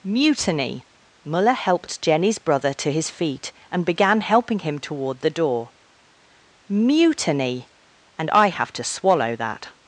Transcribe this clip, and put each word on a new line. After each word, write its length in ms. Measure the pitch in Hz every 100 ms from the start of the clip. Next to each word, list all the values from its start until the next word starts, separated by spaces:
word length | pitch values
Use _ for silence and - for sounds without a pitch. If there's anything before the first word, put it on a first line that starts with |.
"Mutiny!" 800 | 190 226 302 285 - 156 123 127 - _ _ _
Muller 300 | 143 165 214
helped 480 | 254 - 180 - -
Jenny's 380 | - 156 196 220
brother 340 | - 139 139
to 180 | 139 151
his 200 | 151 160
feet 400 | - 165 131 - _ -
and 160 | 180
began 360 | 170 170 196 220
helping 380 | - 226 240 214
him 200 | 156 147
toward 400 | - 147 135 131
the 100 | 160
door. 420 | 160 156 120 117 _ _ _ _ _ _ _ _ _ -
"Mutiny! 1000 | 202 233 302 330 302 - 143 131 123 - _ _ _ _ -
And 140 | 160
I 200 | 214 208
have 220 | 165 120
to 120 | -
swallow 500 | 120 - 190 170 117
that!" 360 | 117 113 - - -